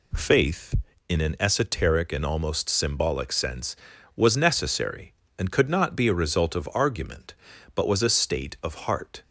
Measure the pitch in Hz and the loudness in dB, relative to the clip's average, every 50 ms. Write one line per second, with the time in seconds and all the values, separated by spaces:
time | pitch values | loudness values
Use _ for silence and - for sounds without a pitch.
0 | _ _ - - - - 156 127 - 73 85 - - - - - - - _ _ | _ _ -6 -6 4 6 6 6 6 2 -2 -6 -6 -4 -2 -2 -2 -4 _ _
1 | _ - 90 80 78 78 78 - - 104 - - 117 - - - 98 85 80 82 | _ -2 0 0 0 0 0 0 0 0 2 0 0 -2 0 2 2 4 4 2
2 | 85 - 73 73 73 71 78 80 80 78 78 - - - - - - 73 71 69 | 0 -2 -4 -4 -2 -2 -2 -2 -2 -2 -4 -4 -4 -4 -2 -2 -2 -2 0 0
3 | 80 80 71 67 67 - - - - 67 62 64 - - - - - - - - | 0 0 0 -2 -4 -4 -4 -4 -4 -4 -6 -8 -10 -10 -12 -14 -20 -20 -20 -20
4 | - - _ - 110 117 110 135 160 170 - - - - - - 53 50 - - | -20 -16 _ 4 4 4 4 4 2 2 2 0 -2 -4 -2 -2 -4 -4 -6 -10
5 | - - _ _ _ _ _ - 95 92 - - 135 135 165 196 180 - - - | -14 -18 _ _ _ _ _ -6 -4 0 2 2 2 4 2 0 0 0 0 0
6 | 123 113 95 85 82 76 - 90 85 80 - 87 76 - - 113 135 147 120 - | 2 2 4 2 0 0 2 2 2 2 0 -4 -6 -2 0 0 0 0 0 -4
7 | 65 - 57 - - - - _ - - - - - - - - - - 101 92 | -8 -8 -10 -16 -18 -20 -20 _ -20 -20 -20 -20 -20 -6 -2 -2 2 2 2 2
8 | 113 117 - - - - - 65 67 67 - - - 78 - - - - 101 - | 2 2 2 2 0 0 -2 -4 -4 -8 -10 -8 -8 -8 -8 -6 -4 -4 -4 -4
9 | - _ - - - _ | -4 _ -16 -20 -20 _